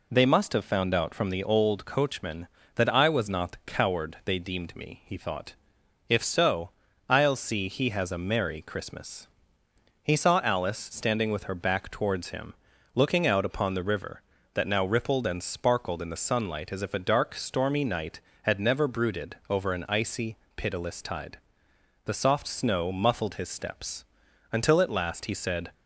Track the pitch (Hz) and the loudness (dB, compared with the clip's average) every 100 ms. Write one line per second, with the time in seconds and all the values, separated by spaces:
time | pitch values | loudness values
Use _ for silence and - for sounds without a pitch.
0 | _ 120 127 165 - 113 - 98 92 90 | _ 4 6 4 4 -2 0 0 2 2
1 | 78 - 98 92 98 110 107 101 - - | 0 -2 -2 -2 2 4 4 0 -4 -2
2 | 143 - 87 80 87 _ _ - 117 117 | -2 -4 -8 -8 -12 _ _ 0 2 4
3 | 156 147 104 92 87 - - - 107 87 | 4 2 0 -2 -2 -6 -6 2 2 2
4 | 78 - - 92 90 90 85 - - - | -4 -6 -2 -2 -2 -6 -8 -10 -14 -14
5 | _ 92 - 76 - - _ _ _ _ | _ -8 -6 -6 -10 -20 _ _ _ _
6 | _ 117 - - 165 87 85 _ _ _ | _ 2 2 2 4 2 -6 _ _ _
7 | - 131 147 135 - 107 95 - 127 101 | 4 6 6 2 -4 -2 -4 -2 -2 0
8 | 92 87 90 113 87 78 - - - - | -2 -2 0 0 0 -6 -8 -10 -8 -14
9 | - - - _ _ _ _ _ _ _ | -14 -16 -18 _ _ _ _ _ _ _
10 | - 147 180 180 120 95 92 110 - - | 0 2 4 4 2 2 0 -4 -12 -4
11 | 113 110 110 104 - 90 95 95 - - | 0 2 0 -2 -4 -2 0 0 -4 -4
12 | 104 95 - 90 - - _ _ _ 120 | -2 -2 -4 -10 -10 -16 _ _ _ 2
13 | 143 175 160 98 95 - 98 95 90 104 | 2 4 4 2 0 -2 -2 0 0 -2
14 | - - _ _ _ - 95 101 95 113 | -4 -14 _ _ _ -4 0 2 2 2
15 | - 135 113 90 - - 123 120 - 85 | 2 0 0 -4 -6 0 2 2 0 -6
16 | 85 82 - 123 101 78 80 95 98 98 | -6 -6 -2 0 0 -6 -6 -6 -4 -4
17 | 90 113 147 - - 131 135 147 135 87 | 2 2 2 -6 -4 0 0 2 0 -2
18 | 80 - _ _ - 101 107 135 147 117 | -4 -10 _ _ 0 2 2 2 0 2
19 | 117 87 73 - - 101 95 90 87 104 | 0 -2 -8 -14 -2 0 0 -2 0 -2
20 | 113 - 113 110 _ - 107 90 87 - | -2 -4 -6 -8 _ -6 -4 -2 -6 -8
21 | - 82 - - _ _ _ _ _ _ | -8 -8 -8 -16 _ _ _ _ _ _
22 | - 104 135 143 - - 123 92 85 95 | -8 0 2 2 -2 -4 0 0 0 2
23 | 113 117 107 - 90 - 80 - - - | 2 2 -4 -4 -8 -8 -10 -10 -12 -12
24 | _ _ _ _ _ 113 113 160 185 104 | _ _ _ _ _ 0 4 4 4 0
25 | 85 - - 98 - 87 85 _ | -2 -6 -6 -4 -2 -4 -4 _